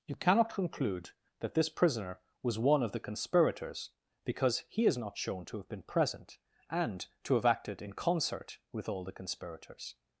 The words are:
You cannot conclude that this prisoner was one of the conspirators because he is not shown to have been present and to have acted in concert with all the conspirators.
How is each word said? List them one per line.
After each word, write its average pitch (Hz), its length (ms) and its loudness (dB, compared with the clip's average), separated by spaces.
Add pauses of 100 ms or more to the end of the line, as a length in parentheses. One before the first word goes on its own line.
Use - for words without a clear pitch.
You 143 80 -6
cannot 220 380 4
conclude 117 580 -2 (280)
that - 140 -4
this 160 160 4
prisoner 110 500 0 (240)
was 117 140 0
one 135 260 4
of 113 80 0
the 117 80 -4
conspirators - 920 0 (340)
because 127 420 0
he - 180 0
is 151 120 6
not 110 200 -6
shown 92 280 -4
to - 120 -8
have 98 120 -10
been 101 140 -8
present - 540 -2 (320)
and 143 360 -2 (180)
to 135 120 2
have 113 100 2
acted 113 360 2
in 101 120 -8
concert - 640 -2 (140)
with 107 160 -6
all 95 160 -4
the 92 80 -6
conspirators. - 840 -10 (240)